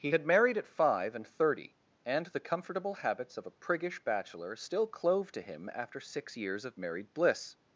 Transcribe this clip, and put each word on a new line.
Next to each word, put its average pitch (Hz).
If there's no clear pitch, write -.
He 143
had 156
married 214
at -
five 113
and 110
thirty, 139
and 151
the -
comfortable 185
habits 107
of 95
a 92
priggish 175
bachelor 98
still 202
clove 190
to -
him 87
after -
six -
years 104
of 120
married 90
bliss. 151